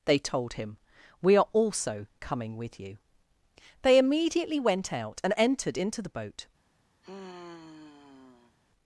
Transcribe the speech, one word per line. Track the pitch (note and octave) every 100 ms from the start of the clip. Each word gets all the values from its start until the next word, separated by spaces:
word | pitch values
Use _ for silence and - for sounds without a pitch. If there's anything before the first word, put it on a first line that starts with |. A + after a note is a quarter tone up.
They | - C#3+
told | - C#3 A#2+
him, | - G#2+ G#2 _ _ - _
"We | F3 G3+
are | G3
also | A3 A3 - - G#2 G#2 _
coming | - C3 A2 A2
with | A#2 -
you." | G2 G#2 _ _ _ _ _ _ - _
They | C4 C4
immediately | C4 D4+ E4 E4+ E4 D4+
went | A#3 F#3 -
out, | C3 A2 -
and | F#3 G#3+
entered | A#3 C4+ D#3+ B2
into | F#3+ A3+
the | F3+
boat. | A#2+ G#2+ - - _ _ _ _ _ - G3 F#3+ F3+ F3 E3+ D#3+ D#3 D3+ D3 C#3+ C3+ C3 B2 A#2+ _ _ _